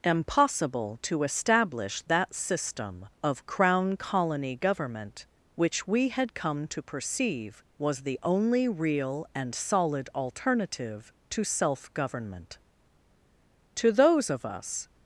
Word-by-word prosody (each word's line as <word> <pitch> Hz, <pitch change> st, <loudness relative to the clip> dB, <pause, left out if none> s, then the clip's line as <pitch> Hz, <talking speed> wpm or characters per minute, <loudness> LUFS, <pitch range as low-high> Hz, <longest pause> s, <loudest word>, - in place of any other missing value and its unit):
Impossible 160 Hz, -, +2 dB
to 160 Hz, -3 st, -1 dB
establish 140 Hz, -, +2 dB
that 165 Hz, +3 st, +1 dB
system 100 Hz, -, -4 dB
of 145 Hz, -4 st, -2 dB
Crown 190 Hz, 0 st, +3 dB
Colony 155 Hz, -10 st, -1 dB
Government 125 Hz, -, -3 dB, 0.3 s
which 170 Hz, -1 st, 0 dB
we 235 Hz, +7 st, +2 dB
had 260 Hz, -2 st, -2 dB
come 150 Hz, -2 st, -3 dB
to 155 Hz, -, -6 dB
perceive 140 Hz, -, -3 dB, 0.2 s
was 145 Hz, -2 st, -2 dB
the 135 Hz, -2 st, -4 dB
only 225 Hz, +8 st, +3 dB
real 155 Hz, -, -1 dB
and 130 Hz, -3 st, -4 dB
solid 150 Hz, -, 0 dB
alternative 130 Hz, -, -3 dB, 0.2 s
to 220 Hz, -, -1 dB
self 145 Hz, -8 st, -1 dB
government. 115 Hz, -, -6 dB, 1.2 s
To 230 Hz, -, +5 dB
those 285 Hz, -, +6 dB
of 135 Hz, -4 st, -3 dB
us -, -, -6 dB
155 Hz, 115 wpm, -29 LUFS, 130-195 Hz, 1.2 s, those